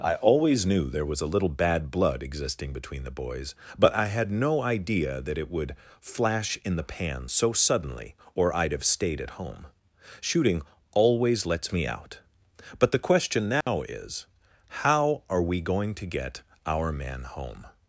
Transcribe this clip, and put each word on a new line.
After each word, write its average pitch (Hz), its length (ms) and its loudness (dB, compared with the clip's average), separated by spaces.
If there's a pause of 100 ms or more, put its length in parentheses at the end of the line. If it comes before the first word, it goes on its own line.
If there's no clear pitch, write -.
"I 82 120 2
always 135 500 4
knew 92 240 2
there 76 160 -2
was 73 160 -2
a 76 80 -2
little 95 200 2
bad 80 420 0
blood 78 320 2
existing 69 500 -6
between 65 300 -10
the 64 80 -10
boys, 64 420 -8 (240)
but 110 160 8
I 107 140 2
had 101 240 -2
no 135 320 0
idea 90 580 0
that 73 160 -4
it 78 140 -4
would 76 240 -4 (240)
flash 110 680 -2
in 92 100 0
the 82 80 -2
pan 65 460 -6
so 113 240 4
suddenly 69 640 0 (180)
or 87 200 2
I'd 82 180 0
have 71 120 -4
stayed 78 360 0
at 64 120 -8
home. 58 340 -12 (560)
Shooting 107 400 2 (300)
always 120 520 4
lets 85 280 -2
me 85 140 0
out. - 340 -10 (580)
But 123 140 4
the 135 60 0
question 123 500 2
now 117 340 0
is, 52 440 -10 (580)
How 147 440 2
are 92 140 2
we 87 180 0
going 98 360 -2
to 101 100 -10
get 69 360 -8 (220)
our 80 280 -2
man 65 320 -8
home?" 62 420 -12 (240)